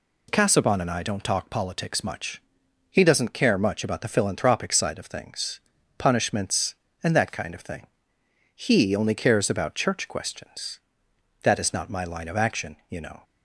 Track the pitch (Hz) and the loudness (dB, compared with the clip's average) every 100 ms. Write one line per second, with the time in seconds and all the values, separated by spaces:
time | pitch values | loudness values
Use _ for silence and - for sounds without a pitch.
0 | _ _ _ - 202 - 117 98 87 87 | _ _ _ 2 4 4 4 0 0 -4
1 | 92 101 - 98 - 117 92 90 - - | -4 -4 0 -2 -2 -6 -4 -8 -8 -6
2 | 95 - - - _ _ _ _ _ - | -6 -8 -10 -12 _ _ _ _ _ 4
3 | 170 143 117 - 135 98 101 87 92 85 | 6 4 0 0 2 4 0 -2 -6 -6
4 | - - 101 90 127 113 - - 80 80 | 0 0 0 2 2 2 0 -2 -2 -6
5 | - - - - - - _ _ _ _ | -12 -12 -12 -10 -8 -10 _ _ _ _
6 | 139 120 - 110 95 - - - _ _ | 2 2 0 -4 -2 -2 -4 -8 _ _
7 | 170 160 98 - 85 - - 78 - _ | 2 4 2 -4 -8 -10 -12 -12 -14 _
8 | _ _ _ _ _ _ - 220 98 98 | _ _ _ _ _ _ 2 4 4 2
9 | 110 107 135 107 - 98 76 - - 190 | 2 2 4 4 2 -2 -2 -2 -4 -4
10 | - - - - - - - - _ _ | -8 -8 -8 -12 -18 -14 -14 -14 _ _
11 | _ _ _ _ - 104 90 95 82 95 | _ _ _ _ 2 2 0 -4 -6 -6
12 | 87 85 82 104 113 - 80 76 _ 90 | -6 -8 -6 0 0 -2 -12 -16 _ -12
13 | 76 78 _ _ | -10 -16 _ _